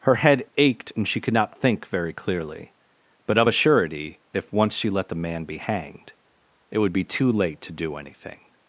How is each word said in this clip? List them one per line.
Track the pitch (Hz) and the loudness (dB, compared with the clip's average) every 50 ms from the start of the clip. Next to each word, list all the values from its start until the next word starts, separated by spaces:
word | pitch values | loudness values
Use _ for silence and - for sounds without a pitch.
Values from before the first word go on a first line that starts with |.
Her | - 135 127 | 4 4 2
head | - 151 151 143 127 - _ _ | 6 6 4 4 4 0 _ _
ached | - 147 139 117 - - - - | 2 2 2 2 0 -10 -10 -6
and | 113 104 | -4 -4
she | - - 110 | -2 -2 -2
could | - - 113 | -2 0 2
not | 113 107 - - - | 2 0 0 -2 0
think | - 131 107 - - | 0 0 0 0 -4
very | - - 90 85 82 | -6 -4 -4 -2 -4
clearly; | 80 - - - 92 87 80 76 78 - - - _ _ _ _ _ _ _ _ _ _ _ | -6 -6 -4 -4 -4 -4 -4 -8 -10 -14 -16 -18 _ _ _ _ _ _ _ _ _ _ _
but | - 107 | 0 2
of | 110 117 | 4 4
a | 113 | 4
surety | 107 - - 156 151 120 90 78 78 73 76 78 76 _ _ _ | 2 2 2 4 4 4 2 0 -4 -8 -10 -12 -12 _ _ _
if | - 98 - _ - | -6 -6 -6 _ 0
once | 104 107 107 - | 2 2 2 0
she | - - 107 | -2 -4 -2
let | 98 95 92 - | -2 -2 -2 -4
the | 90 | -6
man | 82 85 85 85 82 80 | -6 -4 -4 -6 -6 -8
be | 78 80 | -10 -10
hanged | 78 - - 107 95 76 69 69 - _ - _ _ _ _ _ _ _ _ _ _ _ _ | -8 -6 -6 -6 -6 -6 -10 -16 -20 _ -20 _ _ _ _ _ _ _ _ _ _ _ _
it | - 110 | -2 0
would | 107 98 | 0 0
be | 85 95 87 | 0 -2 -4
too | - - - 135 127 | -4 -4 0 0 2
late | 113 104 95 85 76 - | 2 2 0 -2 -2 -8
to | - - | -14 -14
do | 85 78 82 80 73 | -8 -6 -6 -6 -6
anything. | 73 71 71 67 _ - 80 76 - _ _ _ _ _ | -10 -12 -16 -20 _ -18 -18 -18 -18 _ _ _ _ _